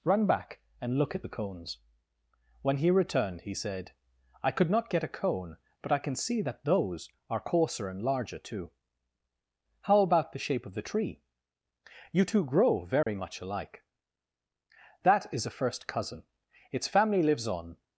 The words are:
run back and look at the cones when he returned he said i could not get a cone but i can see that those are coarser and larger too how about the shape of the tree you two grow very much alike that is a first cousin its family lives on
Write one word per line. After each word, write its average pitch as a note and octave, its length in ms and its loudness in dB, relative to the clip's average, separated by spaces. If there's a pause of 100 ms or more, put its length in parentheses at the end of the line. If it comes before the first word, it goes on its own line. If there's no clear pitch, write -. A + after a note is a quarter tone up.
run G#3 220 4
back G2+ 360 0 (180)
and B2 180 0
look C#3+ 160 2
at F#3+ 100 -6
the - 120 -10
cones F#2 440 -8 (800)
when C#3 160 2
he D#3 120 2
returned B2+ 520 2
he G2+ 120 -6
said F#2+ 380 -6 (500)
i C#3 100 2
could E3 200 2
not A3 180 0
get D#3+ 140 0
a D#3 60 -6
cone F#2 480 -4 (240)
but - 100 -4
i D3 80 2
can C#3 160 -4
see A#3 260 -2
that C3 220 -6
those C3 460 0 (200)
are A2+ 120 -2
coarser D#3+ 480 0
and F#2+ 120 -8
larger B2+ 380 -4
too G2 320 -8 (1080)
how G3+ 180 6
about F3 320 4
the - 80 -12
shape B2+ 260 -2
of G2 80 -12
the D3 160 -6
tree G3+ 320 -4 (920)
you F3+ 100 4
two F#3+ 220 2
grow C3+ 400 4
very A#2 280 2
much F#2+ 280 -8
alike F#2+ 420 -8 (1200)
that F#3+ 300 4
is A#2+ 120 -6
a - 60 -6
first - 340 -4
cousin - 380 -8 (480)
its - 160 -6
family G3+ 340 2
lives D3 240 2
on E2+ 300 -4 (220)